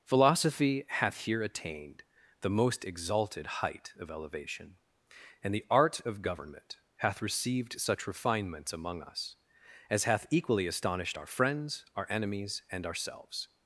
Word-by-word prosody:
Philosophy 140 Hz, 0 st, +6 dB
hath -, -, +1 dB
here 110 Hz, 0 st, 0 dB
attained 75 Hz, -8 st, -7 dB, 0.4 s
the 100 Hz, -, 0 dB
most 120 Hz, +5 st, +3 dB
exalted 100 Hz, +4 st, -1 dB
height -, -, -4 dB
of 90 Hz, -2 st, -11 dB
elevation; 80 Hz, +3 st, -8 dB, 0.7 s
and 100 Hz, -, -1 dB
the 105 Hz, -, -2 dB
art 150 Hz, +2 st, +7 dB
of 105 Hz, -4 st, -4 dB
government 75 Hz, -6 st, -7 dB, 0.2 s
hath -, -, 0 dB
received 120 Hz, +3 st, 0 dB
such -, -, +1 dB
refinements 95 Hz, -10 st, -1 dB
among 85 Hz, 0 st, -7 dB
us, -, -, -6 dB, 0.5 s
as -, -, +3 dB
hath -, -, +3 dB
equally 150 Hz, -, +3 dB
astonished 90 Hz, 0 st, -1 dB
our 75 Hz, -1 st, -10 dB
friends, 145 Hz, -, 0 dB
our 100 Hz, -, -3 dB
enemies 100 Hz, -1 st, -2 dB
and 90 Hz, -1 st, -5 dB
ourselves. 85 Hz, -, -5 dB
100 Hz, 135 wpm, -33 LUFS, 85-125 Hz, 0.7 s, art